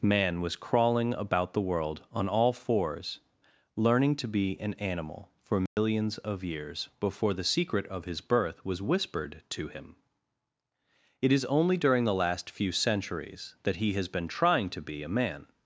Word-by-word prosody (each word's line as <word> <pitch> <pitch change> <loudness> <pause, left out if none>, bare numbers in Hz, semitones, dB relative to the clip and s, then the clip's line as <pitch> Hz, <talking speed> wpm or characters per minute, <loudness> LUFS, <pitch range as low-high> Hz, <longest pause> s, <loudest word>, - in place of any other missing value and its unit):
Man 100 -4 +3
was 85 -1 -2
crawling 120 +3 +3
about 90 -5 -1
the 105 - +1
world 80 -5 -2
on 100 - -1
all 115 +5 +4
fours, 120 -2 -2 0.6
learning 120 +6 +4
to 140 -4 -4
be 100 -3 0
an 105 -1 -3
animal 85 -6 -5
for 100 - 0
millions 110 +2 0
of 100 -3 -6
years 75 -4 -5
before 100 0 0
the 95 - -5
secret 110 - +2
of 95 -3 -8
his 85 -3 -4
birth 115 -4 0
was 95 -1 -3
whispered 140 - -2
to - - -5
him. - - -14 1.3
It 130 +1 +4
is 135 -2 +5
only 160 +8 +4
during 130 -7 +4
the 105 -3 +2
last 90 -1 0
few 100 -3 -2
centuries 100 +2 -1
that - - 0
he 110 -1 0
has 95 -2 -1
been 85 -2 -4
trying 165 - +3
to - - -6
be 75 0 -8
a 75 - -9
man. 120 +5 -1
100 Hz, 175 wpm, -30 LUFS, 90-120 Hz, 1.3 s, is